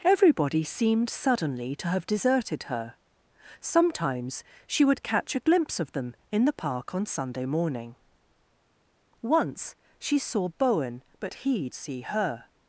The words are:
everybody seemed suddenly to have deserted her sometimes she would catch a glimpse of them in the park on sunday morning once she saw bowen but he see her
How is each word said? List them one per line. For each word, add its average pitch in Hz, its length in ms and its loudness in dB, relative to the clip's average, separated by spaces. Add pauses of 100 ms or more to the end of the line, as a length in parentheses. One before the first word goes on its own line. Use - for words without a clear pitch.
everybody 285 600 4
seemed 226 460 2
suddenly 139 640 0
to - 120 -6
have 180 180 -2
deserted 220 580 0
her 117 320 -6 (640)
sometimes 139 840 0 (220)
she - 180 0
would 277 200 2
catch - 320 -2
a 262 40 0
glimpse 330 400 2
of 156 120 -4
them 123 240 -6 (160)
in 214 140 2
the 285 80 2
park 127 420 -6
on 196 100 -2
sunday 127 400 -4
morning 131 500 -2 (1300)
once 233 540 0 (240)
she - 180 0
saw 190 320 0
bowen 151 540 0 (160)
but 190 160 -8 (100)
he 208 280 0
see 131 280 -8
her 147 440 -4 (220)